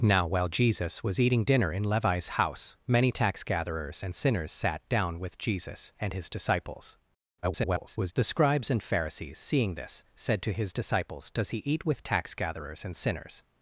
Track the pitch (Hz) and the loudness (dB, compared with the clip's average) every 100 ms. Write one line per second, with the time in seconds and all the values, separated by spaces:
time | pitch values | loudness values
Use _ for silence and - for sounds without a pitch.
0 | 107 95 85 90 90 - 123 107 85 - | 6 6 4 2 2 4 4 4 -2 -2
1 | 110 92 123 120 104 135 87 90 104 107 | -2 2 4 4 4 4 4 2 0 2
2 | 104 90 82 - 85 69 - - - 120 | 2 0 0 0 0 -2 -10 -10 2 4
3 | 127 - 107 - - 90 82 80 73 - | 4 4 2 2 -2 0 0 -4 -4 -6
4 | 95 - 139 104 78 - 95 78 _ 113 | -6 0 0 0 -2 -2 -2 -2 _ 0
5 | 90 85 92 - - 95 - 87 - _ | 0 -2 -8 -4 -2 -2 -4 -10 -14 _
6 | 104 95 - - - 90 - - - - | -4 -4 -6 -4 0 0 -2 -12 -14 -18
7 | _ _ _ _ 92 90 104 87 - - | _ _ _ _ -4 0 0 0 -2 -4
8 | 92 - 110 - 147 143 - 120 - 92 | -2 0 0 4 4 4 2 -2 0 -2
9 | 78 - 76 - - 147 104 78 62 - | 0 -6 -8 -8 0 2 2 -2 -8 -10
10 | _ - - 107 - 95 101 - - 101 | _ -6 -2 0 0 -2 -2 -2 0 0
11 | - 73 - - 104 113 143 156 160 139 | -2 -10 -6 -4 -2 -2 -2 0 0 -2
12 | - 92 - - 87 80 71 80 98 85 | 0 -2 0 -4 -4 -4 -8 -8 -6 -2
13 | - 82 - - _ _ | -2 -2 -6 -16 _ _